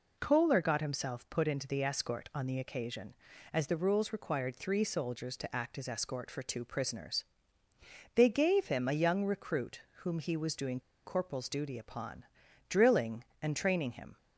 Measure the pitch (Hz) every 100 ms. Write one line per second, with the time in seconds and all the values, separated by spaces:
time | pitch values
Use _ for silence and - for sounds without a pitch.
0 | _ _ - 302 330 226 160 156 156 139
1 | 135 123 - - 151 139 135 139 135 139
2 | - 120 - 147 131 131 127 131 117 117
3 | - - - - - 156 143 160 185 208
4 | 214 214 - 143 131 127 - 101 110 170
5 | 123 120 123 - - 127 117 - 127 113
6 | - 127 123 - 127 120 120 - 131 110
7 | 76 - - _ _ _ _ _ - -
8 | - - 247 269 320 392 - 131 127 151
9 | 170 190 202 196 - 151 - - - -
10 | 180 165 - 160 156 - 135 127 _ _
11 | - 185 180 131 - 143 147 120 - 120
12 | 110 - - _ _ _ _ 185 240 202
13 | 113 113 - _ 156 147 196 180 131 -
14 | - - _